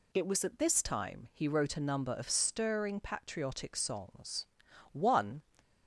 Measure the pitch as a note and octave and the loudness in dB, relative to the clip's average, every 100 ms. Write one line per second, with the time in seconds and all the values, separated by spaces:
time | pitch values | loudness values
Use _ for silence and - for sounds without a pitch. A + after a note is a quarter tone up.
0 | _ F#3+ F3 G3 F#3+ - D#4+ - - A2+ | _ 0 2 2 0 2 4 4 2 -2
1 | G#2 G2 A#2 - D3+ D3+ C#3+ - C#3+ C#3 | -2 -8 -16 -2 2 4 2 0 0 0
2 | C3 - - - - - A3 G#3+ G#3 G3+ | 0 -4 -2 0 0 0 0 0 -2 -6
3 | - - - E3+ C3+ - - - - G#2+ | -6 -8 -8 -4 -4 -4 -6 -4 -4 -4
4 | F#2 - - - - _ _ - - C3+ | -8 -14 -8 -8 -8 _ _ -20 -14 0
5 | G#3 G#3+ G2+ C#3+ _ _ _ _ | 4 4 2 -8 _ _ _ _